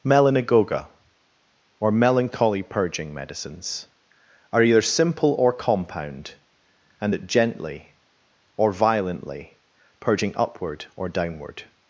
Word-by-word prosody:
Melanagoga, 135 -6 +4 0.9
or 110 0 +2
melancholy 120 -3 +2
purging 80 -4 -4
medicines, 70 -2 -8 0.7
are 115 - +5
either 115 -1 +6
simple 160 +1 +2
or 125 -1 +4
compound, 75 - -4 0.6
and 105 0 -1
that - - -4
gently, 115 +3 -1 0.6
or 110 0 +3
violently, 100 -3 -2 0.4
purging - - 0
upward - - -4
or 95 - -6
downward. 85 -4 -6
110 Hz, 95 wpm, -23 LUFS, 90-125 Hz, 0.9 s, either